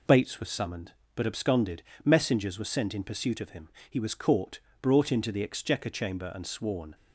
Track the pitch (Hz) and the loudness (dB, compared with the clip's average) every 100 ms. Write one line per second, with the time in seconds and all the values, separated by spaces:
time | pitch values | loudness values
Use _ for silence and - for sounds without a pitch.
0 | - 131 131 - - - 90 87 85 _ | 8 6 6 -8 -10 -6 -6 -6 -12 _
1 | _ - 113 - - 127 98 82 _ - | _ -4 -4 -2 2 4 2 -4 _ -2
2 | 147 156 - 120 98 92 - - 104 107 | 4 4 6 0 0 -6 -6 -4 -4 -4
3 | 92 - 131 110 101 90 78 - - 127 | -8 -4 -4 -4 -8 -12 -18 -20 -8 -6
4 | 107 - - 113 - - _ _ 131 139 | -4 -2 2 2 0 -14 _ _ 4 4
5 | 143 120 113 101 101 - - 139 117 - | 4 0 0 -4 -6 -6 -2 -2 -2 -6
6 | 104 92 90 95 85 - 107 92 78 73 | -6 -4 -8 -8 -10 -6 -4 -4 -8 -16
7 | _ | _